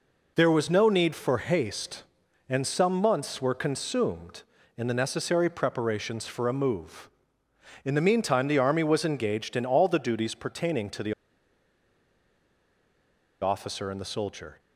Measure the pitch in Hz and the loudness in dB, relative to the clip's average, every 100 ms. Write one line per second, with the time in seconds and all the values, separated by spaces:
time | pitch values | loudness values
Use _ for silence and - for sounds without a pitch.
0 | _ _ _ - 165 160 139 180 220 190 | _ _ _ 4 6 6 4 4 6 4
1 | 170 - - 120 - 175 110 - - - | 2 0 0 0 2 0 0 -6 -10 -14
2 | - _ _ _ - 131 127 - 180 185 | -18 _ _ _ -4 -2 -2 0 2 2
3 | 220 175 139 - 131 127 151 135 - 254 | 2 0 -4 -4 -2 -2 -4 -4 -4 -2
4 | 202 85 85 - - _ _ - 120 123 | -2 -4 -14 -20 -20 _ _ -6 -2 -2
5 | 131 165 - 170 170 170 131 131 117 107 | -2 -4 0 2 2 0 -2 0 -2 -2
6 | - 113 - - 120 135 139 98 80 - | -4 -8 -8 -4 -2 0 0 -2 -6 -20
7 | - _ _ _ _ _ - - 135 147 | -20 _ _ _ _ _ -20 -10 -4 0
8 | 175 233 - 127 139 147 127 160 156 156 | 2 2 2 0 2 2 4 2 2 2
9 | 165 139 107 107 - 127 127 135 185 165 | 0 -2 -2 -2 -4 -4 2 4 4 2
10 | 123 110 110 - 131 - 170 143 101 - | 0 -2 -2 -4 -10 -6 -4 -2 -4 -6
11 | 104 104 _ _ _ _ _ _ _ _ | -6 -6 _ _ _ _ _ _ _ _
12 | _ _ _ _ _ _ _ _ _ _ | _ _ _ _ _ _ _ _ _ _
13 | _ _ _ _ 95 98 101 - 98 98 | _ _ _ _ -2 -2 -6 -8 -6 -6
14 | 95 - 101 - 80 69 _ | -8 -6 -6 -8 -16 -18 _